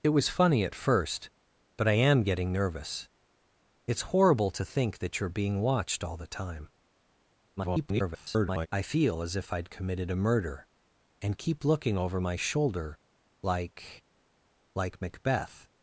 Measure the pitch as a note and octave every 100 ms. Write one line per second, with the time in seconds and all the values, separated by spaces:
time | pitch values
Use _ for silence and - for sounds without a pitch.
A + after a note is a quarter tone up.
0 | D3+ D3+ - - F3+ C3 F#2+ - - A2+
1 | E2 - - _ _ _ _ - G#2+ G#2+
2 | C3+ C#3 G2 F2+ F2+ F#2 G2 D#2+ D2+ -
3 | - _ _ _ _ _ _ _ - A#2
4 | - F#3 F#3+ B2+ G2 - - - A#2+ -
5 | F#2 - F#2+ F#2 G2+ G2+ A2+ C3 F2 -
6 | E2+ E2 E2 - F#2 D#2+ D#2 _ _ _
7 | _ _ _ _ _ - F2+ F2 C#3+ G2
8 | F#2+ D#2 - A2 F#2 F#2 D#2+ G2 G2 D#3
9 | C#3+ E2 E2+ F#2+ - F2+ E2+ - F#2 F#2
10 | F2 F#2 G#2 A#2+ E2+ C2+ - _ _ _
11 | _ _ G#2 G2 - D#3 C#3 D#3 - G2
12 | F2+ F#2 F2+ F2+ - D3 D3 F2+ D#2 D2+
13 | _ _ _ _ F#2+ F2+ F2 - - -
14 | _ _ _ _ _ _ _ - F#2 -
15 | F2+ - C3 B2+ - - - _